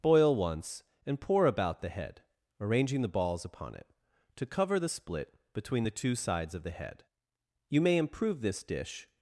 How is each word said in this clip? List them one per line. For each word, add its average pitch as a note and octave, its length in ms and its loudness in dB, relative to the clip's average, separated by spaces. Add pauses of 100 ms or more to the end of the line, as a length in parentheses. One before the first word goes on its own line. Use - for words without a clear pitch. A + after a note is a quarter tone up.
Boil D#3 340 8
once E2+ 480 -2 (220)
and C#3+ 160 -2
pour F#3+ 240 4
about F#2+ 360 2
the E2+ 80 -6
head, - 340 -10 (360)
arranging B2+ 420 0
the A#2+ 60 -2
balls F2 380 -2
upon C2 300 -12
it, - 120 -18 (480)
to C#3 100 -6
cover F#3+ 340 0
the E3+ 100 -2
split - 460 -6 (200)
between A#2 320 -2
the A2 60 2
two B2 240 -2
sides E2+ 400 -4
of E2 100 -8
the E2+ 60 -6
head. - 340 -12 (680)
You D3 120 4
may F3 160 4
improve D#3+ 440 -2
this G2+ 220 -2
dish - 440 -8 (140)